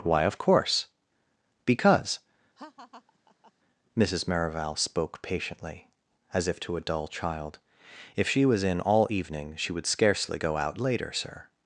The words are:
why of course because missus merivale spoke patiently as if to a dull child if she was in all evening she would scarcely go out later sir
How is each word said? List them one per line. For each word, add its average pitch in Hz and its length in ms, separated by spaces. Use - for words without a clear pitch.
why 80 200
of 95 160
course - 480
because 127 540
missus 92 320
merivale 80 480
spoke - 460
patiently 85 680
as 90 140
if 87 140
to 87 160
a 85 100
dull 78 220
child 80 500
if 101 140
she 139 160
was 110 180
in 90 160
all 107 300
evening 78 460
she - 180
would 82 140
scarcely - 500
go 80 220
out 76 220
later 127 340
sir - 340